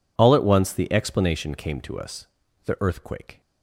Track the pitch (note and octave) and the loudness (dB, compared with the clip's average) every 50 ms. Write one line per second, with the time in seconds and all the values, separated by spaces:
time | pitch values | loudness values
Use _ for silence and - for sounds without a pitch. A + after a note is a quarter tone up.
0 | _ _ _ - A#2 B2 C#3+ D3 - G2+ G2 G2 F#2+ - - - F#2 - - G#2+ | _ _ _ 4 6 6 6 6 4 4 4 4 2 0 -4 -6 -4 0 -2 -2
1 | - - - G#2+ F#2+ F2 D#2+ - - D2+ C#2+ - - D#2+ D2 C2 C2 - - G1+ | -2 -2 -4 -2 0 0 -2 -4 -6 -10 -10 -8 -8 -8 -8 -8 -10 -10 -12 -12
2 | G1+ - - - - _ _ _ _ _ _ _ _ - - _ G2+ F#2 - - | -12 -12 -16 -18 -20 _ _ _ _ _ _ _ _ -8 -4 _ -2 -2 -2 -4
3 | _ - - - - - - _ _ _ _ _ | _ -14 -14 -12 -14 -20 -20 _ _ _ _ _